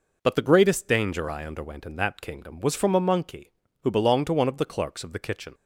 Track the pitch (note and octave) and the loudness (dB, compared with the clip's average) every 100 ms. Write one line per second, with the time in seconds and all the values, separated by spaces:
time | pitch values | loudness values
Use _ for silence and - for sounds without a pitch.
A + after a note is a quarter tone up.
0 | _ _ B2+ - A#2+ F3+ G3 F3+ - A#2 | _ _ 0 0 4 6 6 2 0 0
1 | G2+ F2 D#2 D2+ D#2 D#2 D2 D2 D#2+ D#2 | 2 -2 -6 -6 -8 -10 -10 -12 -12 -4
2 | G2+ - - - - D#2+ B2+ - G3+ F#3 | -4 -4 -12 -12 -14 -4 -4 0 2 2
3 | F#3 F#3 D#3+ - - _ _ _ C3 G#2+ | 2 0 -2 -14 -20 _ _ _ -2 2
4 | A2+ B2+ D3 D#3+ C3 C#3 - - D#2 - | 4 2 2 0 0 -2 -6 -4 -6 -8
5 | E2+ F2 - G2 - C2+ | -12 -10 -8 -8 -10 -18